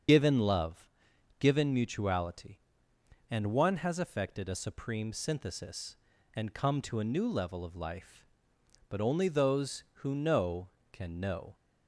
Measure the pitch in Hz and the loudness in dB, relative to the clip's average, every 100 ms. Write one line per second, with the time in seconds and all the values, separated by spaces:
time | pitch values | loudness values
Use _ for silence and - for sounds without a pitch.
0 | - 147 147 135 104 95 80 85 - _ | 8 8 8 4 4 2 0 -6 -20 _
1 | _ _ _ _ 139 143 147 127 117 - | _ _ _ _ 4 4 2 2 0 0
2 | 101 90 87 - - 98 _ _ _ _ | 0 0 -2 -8 -20 -20 _ _ _ _
3 | _ - _ 113 104 120 175 190 175 170 | _ -20 _ -2 0 2 2 2 -2 -4
4 | 170 - 95 - 92 92 - - - 110 | -4 -4 -4 -4 -6 -4 -6 -8 -6 -4
5 | 110 107 - 151 95 - 98 - - - | -4 -6 -4 -4 -6 -10 -12 -12 -14 -16
6 | _ _ _ - 107 - 139 143 - 113 | _ _ _ -8 -8 -2 -2 -2 -2 -4
7 | 107 151 240 143 90 90 87 90 82 87 | -2 -2 -2 -2 -4 -6 -10 -8 -8 -8
8 | - - _ _ _ _ _ - _ 98 | -14 -20 _ _ _ _ _ -20 _ -2
9 | 107 160 190 147 135 139 139 - - - | 0 0 0 2 2 2 -2 -8 -16 -8
10 | 139 143 156 143 90 87 92 _ _ - | -6 -2 2 2 2 -4 -10 _ _ -12
11 | 87 85 98 87 - - _ _ | -8 -4 -4 -4 -8 -20 _ _